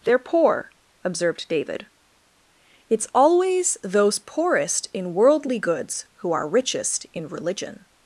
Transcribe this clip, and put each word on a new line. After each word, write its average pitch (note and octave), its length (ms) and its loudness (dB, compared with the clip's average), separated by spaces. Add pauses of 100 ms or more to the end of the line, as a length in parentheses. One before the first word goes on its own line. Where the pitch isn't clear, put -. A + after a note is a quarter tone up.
"They're A#3+ 160 4
poor," - 520 2 (320)
observed F3 440 -4
David. C#3 380 -4 (1040)
"It's A3 240 0
always F4 720 4
those G3+ 360 2
poorest D#4 720 -2
in F3+ 200 -6
worldly C4 460 2
goods E3 480 -4 (100)
who F3 160 -4
are D#3 160 -2
richest D#3 680 -2
in E3 140 -10
religion." - 600 -10 (180)